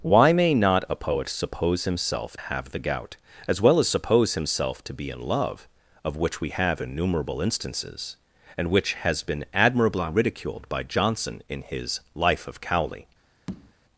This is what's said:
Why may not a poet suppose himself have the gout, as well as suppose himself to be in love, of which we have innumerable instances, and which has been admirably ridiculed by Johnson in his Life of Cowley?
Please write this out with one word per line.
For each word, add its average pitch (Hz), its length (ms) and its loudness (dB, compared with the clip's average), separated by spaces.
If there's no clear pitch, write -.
Why 113 300 8
may 175 220 4
not 95 340 4
a 73 60 0
poet 69 340 -4
suppose - 560 -2
himself 87 520 -4
have 69 340 -8
the 95 80 -6
gout, 67 380 -4
as 87 120 0
well 135 200 6
as 143 100 2
suppose - 460 4
himself 73 480 -4
to - 100 -10
be 69 160 -8
in 62 100 -10
love, 98 480 -4
of 76 100 -2
which 80 240 -2
we 78 100 -4
have 87 300 -2
innumerable 69 640 -2
instances, - 720 -6
and 85 140 -2
which 95 240 2
has 82 300 -2
been 76 280 -4
admirably 107 600 2
ridiculed 80 580 -2
by 67 140 -4
Johnson 92 680 -2
in 69 140 -6
his 62 380 -8
Life 82 340 2
of - 140 -14
Cowley? 80 480 -2